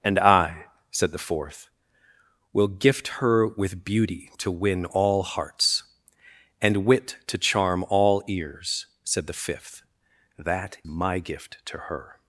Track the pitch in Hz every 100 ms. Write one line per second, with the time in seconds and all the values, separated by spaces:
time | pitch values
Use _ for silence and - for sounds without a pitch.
0 | 104 98 101 95 82 82 - _ _ -
1 | 87 80 - 80 73 - - _ _ _
2 | _ _ _ _ _ 101 104 95 135 135
3 | - - 127 113 110 - 95 90 92 107
4 | 110 - - - 104 87 101 92 87 95
5 | 101 98 92 - 73 - - - - _
6 | _ _ - - _ _ 107 101 101 131
7 | - - - 101 - 107 92 90 90 101
8 | 101 101 - 92 78 - 90 - - _
9 | - - 78 - - 73 - - _ _
10 | _ _ _ - 78 92 95 - 78 80
11 | 92 92 85 76 - - - - - 73
12 | - -